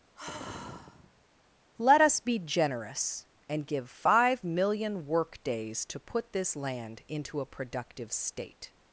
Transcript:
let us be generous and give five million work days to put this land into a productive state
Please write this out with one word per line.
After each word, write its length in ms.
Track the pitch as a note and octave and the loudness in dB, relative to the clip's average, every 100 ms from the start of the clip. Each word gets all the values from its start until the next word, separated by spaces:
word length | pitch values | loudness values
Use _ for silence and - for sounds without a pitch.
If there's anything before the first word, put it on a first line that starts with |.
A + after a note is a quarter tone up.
| _ - D4+ D4+ - - - - - - - _ _ _ _ _ _ - | _ -16 -12 -10 -10 -12 -12 -14 -18 -20 -20 _ _ _ _ _ _ 0
let 220 | A#3+ D4+ | 6 8
us 200 | D4+ - | 8 6
be 180 | B3 A#3 | 0 -2
generous 880 | D#3+ F3+ D3+ B2 G#2+ C3+ - - - _ - | 0 2 2 0 -6 -6 -6 -8 -14 _ -6
and 180 | D3+ C#3+ | -4 -2
give 240 | C#3+ A#2+ | -4 -4
five 540 | - D#3+ A3 B3 B3+ | 0 4 6 4 2
million 600 | F3 E3+ G3 G#3 G#3+ G3+ C#3+ | -2 0 2 0 -4 -6 0
work 360 | E3 D#3+ - | 0 0 -6
days 420 | C#3+ A#2 A2 A2 | -4 -4 -4 -8
to 140 | - C#3 | -8 -10
put 320 | - A#3 A3+ | -6 -6 -4
this 240 | F#3+ F#3 | -4 -4
land 460 | D3 C#3 B2+ A2+ A2+ - | -4 -6 -6 -8 -12 -8
into 320 | D3+ C#3+ D3+ | -8 -4 -6
a 80 | C3 | -6
productive 640 | - B2 B2+ A#2+ - A2 | -8 -8 -8 -8 -12 -8
state 640 | - - - G2 _ - _ _ | -6 -6 -8 -10 _ -20 _ _